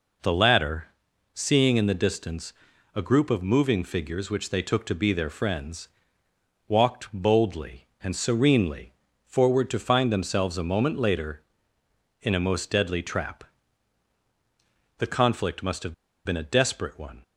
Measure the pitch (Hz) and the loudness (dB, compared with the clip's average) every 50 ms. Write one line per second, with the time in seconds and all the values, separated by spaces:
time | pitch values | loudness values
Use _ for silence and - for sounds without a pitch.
0 | _ _ _ _ - 98 85 87 104 120 123 101 76 73 80 82 - _ _ _ | _ _ _ _ -2 0 2 4 6 6 6 4 4 0 -6 -8 -10 _ _ _
1 | _ _ _ _ _ _ _ - - - 147 139 135 131 123 113 104 101 98 87 | _ _ _ _ _ _ _ -10 -2 0 2 4 4 4 2 2 2 0 0 0
2 | 101 98 - - - - 82 80 - - _ _ _ _ _ _ _ _ _ 107 | 0 -2 -2 -4 -10 -10 -10 -10 -12 -14 _ _ _ _ _ _ _ _ _ -8
3 | 87 87 120 143 147 - 123 92 90 95 113 139 143 131 117 92 87 - - 92 | 0 2 2 2 2 2 -2 -2 0 0 2 2 2 2 0 0 -2 -4 -6 -6
4 | 80 78 82 92 98 - 104 95 - - - 95 87 - 117 107 - - - 82 | -6 -6 -8 -8 -6 -6 -6 -6 -6 -4 -4 -4 -2 0 -2 -2 -2 -4 -4 0
5 | 104 104 98 85 80 76 - - 117 104 90 76 71 76 82 - - _ _ _ | 0 0 0 0 -4 -6 -4 -4 -4 -2 -2 -4 -8 -10 -12 -14 -16 _ _ _
6 | _ _ _ _ _ _ _ _ _ _ _ _ _ _ 104 107 120 123 - - | _ _ _ _ _ _ _ _ _ _ _ _ _ _ 4 4 4 4 2 -8
7 | - - - 95 90 107 110 113 113 95 82 82 69 64 65 65 _ _ _ _ | -16 -12 -10 0 2 4 4 4 4 2 -2 -8 -10 -10 -14 -20 _ _ _ _
8 | - 95 90 - - - 120 113 131 147 139 120 98 85 71 - - - _ _ | -6 -6 -4 -4 -2 -2 0 4 4 6 6 4 4 0 -4 -8 -14 -20 _ _
9 | _ _ _ _ _ _ - 131 127 127 127 131 127 - - 107 - - 123 127 | _ _ _ _ _ _ 2 4 4 4 4 2 0 0 -4 -6 0 2 2 2
10 | 131 120 110 95 90 - - 101 95 92 85 92 82 85 92 104 120 156 160 - | 4 2 0 0 -2 0 0 0 0 0 -2 -4 -4 -2 0 0 0 0 -2 0
11 | 123 107 92 76 78 78 78 - _ _ _ _ _ _ _ _ _ _ _ _ | 0 0 0 0 -4 -8 -10 -14 _ _ _ _ _ _ _ _ _ _ _ _
12 | _ _ _ _ - 113 98 90 87 95 95 90 - _ - 104 101 90 90 87 | _ _ _ _ -2 -2 0 0 0 0 -2 -2 -4 _ 0 0 0 0 -4 -6
13 | 85 - - 98 80 - - _ - _ _ _ _ _ _ _ _ _ _ _ | -6 -4 -6 -6 -6 -6 -12 _ -20 _ _ _ _ _ _ _ _ _ _ _
14 | _ _ _ _ _ _ _ _ _ _ _ _ _ _ _ _ _ _ _ _ | _ _ _ _ _ _ _ _ _ _ _ _ _ _ _ _ _ _ _ _
15 | 123 - - - 123 120 110 - 104 87 82 - - 92 87 - - 90 82 _ | -6 -4 2 2 2 2 2 0 -4 -4 -4 -4 -6 -6 -6 -4 -8 -10 -10 _
16 | _ _ _ _ _ 92 87 82 78 - - 127 131 - - - 95 76 - - | _ _ _ _ _ -6 -4 -4 -6 2 2 2 2 2 -2 -8 -10 -10 -10 -14
17 | 76 69 65 58 - _ _ | -16 -16 -16 -18 -20 _ _